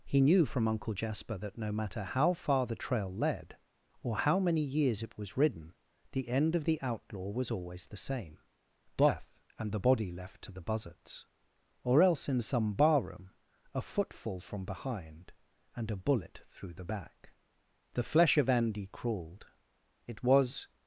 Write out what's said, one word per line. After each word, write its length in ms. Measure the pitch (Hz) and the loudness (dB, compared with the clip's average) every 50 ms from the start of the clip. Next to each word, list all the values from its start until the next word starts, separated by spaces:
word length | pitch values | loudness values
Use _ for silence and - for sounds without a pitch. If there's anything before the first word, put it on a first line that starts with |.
| - | -4
He 160 | - - 139 | 2 4 4
knew 240 | 135 143 180 196 156 | 6 6 6 4 4
from 220 | - - - 110 | 2 2 0 0
Uncle 260 | 110 113 104 - - | 0 0 -2 -4 -6
Jasper 460 | 104 - - 110 107 - - - 107 | -4 -4 -4 -2 -2 -4 -2 -2 -6
that 200 | 92 107 104 - | -6 -6 -8 -6
no 140 | - 110 107 | -6 -4 -4
matter 320 | 104 107 107 104 - 113 98 | -2 -2 -4 -4 -4 -6 -6
how 300 | 95 - 127 143 175 180 | -4 -2 0 0 0 0
far 320 | - - - 139 131 127 | -2 0 0 2 2 2
the 100 | 110 117 | -2 -4
trail 380 | - - - 131 110 98 92 92 | -6 -2 -2 -2 -2 -2 -4 -4
led, 440 | 101 139 160 120 82 82 - - _ _ _ _ _ _ _ _ - | -2 -2 -2 -2 -4 -8 -14 -18 _ _ _ _ _ _ _ _ -8
or 160 | - 123 110 | -6 -4 -2
how 220 | - - 147 165 196 | 0 2 2 2 2
many 220 | 190 175 165 160 | 2 2 2 2
years 420 | 151 135 135 151 147 131 113 101 113 | 0 0 0 2 2 4 2 0 -2
it 140 | 110 - | -4 -8
was 200 | - 104 - - | -6 -6 -4 2
ridden, 380 | 127 147 151 101 87 76 82 - _ _ _ _ _ _ - | 2 2 2 2 -4 -14 -14 -20 _ _ _ _ _ _ -6
the 180 | - 135 - 120 | -6 -6 -4 0
end 260 | 120 135 151 160 160 | 0 2 2 2 2
of 80 | 165 147 | 0 0
the 180 | 170 160 151 | 0 -2 0
outlaw 480 | - 127 117 107 _ _ 113 95 92 101 | -2 -4 -4 -4 _ _ -8 -6 -6 -4
was 220 | 104 120 127 - | -2 -2 0 0
always 360 | 120 95 87 87 90 90 - | -2 -2 -4 -8 -4 -6 -6
the 100 | - 104 | -2 0
same 440 | - - - 139 123 95 78 78 - _ _ _ _ _ _ _ _ _ - _ | 0 0 0 0 -4 -6 -10 -14 -20 _ _ _ _ _ _ _ _ _ -12 _
death 420 | - 139 147 104 82 - - - _ _ _ _ | 4 4 4 4 0 -8 -20 -20 _ _ _ _
and 140 | - 113 107 | -8 -6 -4
the 80 | 101 | -4
body 340 | 104 - 127 131 113 110 90 | 2 4 4 4 4 2 -4
left 300 | 87 90 92 95 - - | -6 -8 -10 -12 -12 -14
to 80 | - - | -14 -12
the 120 | 90 90 | -12 -8
buzzards. 680 | 82 - 110 110 - 85 78 _ _ - - - - _ _ _ _ _ _ _ _ _ _ _ _ | -4 -2 -2 -2 -2 -4 -8 _ _ -12 -12 -12 -12 _ _ _ _ _ _ _ _ _ _ _ _
Or 180 | 127 127 147 | 2 4 6
else, 260 | 185 185 165 - - | 6 6 4 2 2
in 140 | - 135 123 | 2 2 2
some 320 | 113 - - 120 113 107 101 | 2 2 2 2 0 0 2
barroom, 600 | 104 147 160 156 135 98 85 87 87 92 92 _ _ _ _ _ _ _ - | 4 4 4 4 4 2 -2 -10 -12 -16 -18 _ _ _ _ _ _ _ -6
a 100 | - 175 | -6 -4
footfall 580 | - - - - 196 _ - - - 113 95 90 | -4 0 0 0 -2 _ -4 -6 -6 -4 -6 -6
from 260 | - - - 98 95 | -6 -6 -6 -6 -6
behind 680 | 92 95 - - 135 120 95 80 80 78 80 87 - - _ _ _ _ _ _ _ _ | -6 -8 -6 -4 -4 -4 -4 -6 -10 -16 -18 -18 -20 -20 _ _ _ _ _ _ _ _
and 160 | 120 113 101 | -6 -4 -4
a 40 | 107 | -4
bullet 440 | 95 - 139 139 110 82 - _ - - | -2 2 2 2 2 2 -4 _ -20 -20
through 300 | - - - - 90 82 | -20 -14 -12 -10 -10 -8
the 100 | - 90 | -8 -6
back. 500 | 85 110 101 85 - _ _ - - _ _ _ _ _ _ _ _ _ _ _ _ _ | -4 -4 -6 -6 -10 _ _ -20 -20 _ _ _ _ _ _ _ _ _ _ _ _ _
The 80 | - | -4
flesh 360 | 117 - - 160 170 151 - | -4 2 4 4 6 6 4
of 120 | 151 127 120 | 2 4 4
Andy 380 | 127 120 117 113 101 104 101 | 2 2 2 0 -2 -4 -8
crawled. 600 | - - - - 120 110 92 82 80 90 98 - - _ _ _ _ _ _ _ _ _ _ _ | -8 -10 -4 -2 -2 -2 -2 -6 -10 -14 -18 -20 -20 _ _ _ _ _ _ _ _ _ _ _
It 160 | - 113 - - | -12 -10 -2 4
was 440 | 123 131 139 135 123 - - - _ _ _ _ | 4 6 6 6 4 2 2 0 _ _ _ _